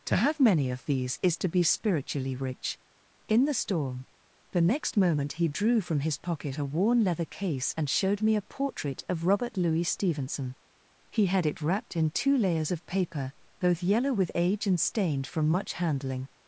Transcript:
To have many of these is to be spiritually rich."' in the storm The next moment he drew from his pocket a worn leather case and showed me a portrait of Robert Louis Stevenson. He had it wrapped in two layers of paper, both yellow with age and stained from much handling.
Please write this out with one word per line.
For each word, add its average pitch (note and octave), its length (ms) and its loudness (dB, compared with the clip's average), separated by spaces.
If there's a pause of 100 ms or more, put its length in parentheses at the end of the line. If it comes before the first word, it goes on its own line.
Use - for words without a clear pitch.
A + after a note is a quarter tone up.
To - 100 2
have C4 240 2
many E3+ 300 4
of B2+ 160 -6
these B2+ 360 -2
is F3 160 2
to - 100 -2
be F3 160 2
spiritually C#3 720 -2
rich."' C3 440 -6 (480)
in A#3 180 4
the D4 80 0
storm C3+ 540 -2 (440)
The F3 100 2
next G3+ 360 2
moment D#3 360 2
he E3+ 140 0
drew G#3+ 320 0
from D#3 220 -2
his D3+ 160 -2
pocket D3+ 400 -4
a D3 80 -2
worn G3+ 380 2
leather E3+ 220 0
case D#3 520 -4
and D3+ 120 -2
showed G3 340 0
me A3 120 2
a G#3+ 60 0
portrait - 680 -6
of E3 160 -2
Robert G3 320 0
Louis E3+ 260 2
Stevenson. C#3 720 -2 (560)
He G#3 160 2
had F3+ 180 0
it D3+ 160 -2
wrapped F3 340 -2
in D#3+ 160 0
two C#4 260 0
layers E3+ 340 0
of E3+ 160 -6
paper, D3+ 460 -2 (260)
both F3+ 240 2
yellow A#3 300 2
with F#3+ 200 0
age F3+ 320 0
and F#3 140 2
stained D3+ 480 -2
from D3+ 220 0
much E3 240 0
handling. C3+ 560 -2 (200)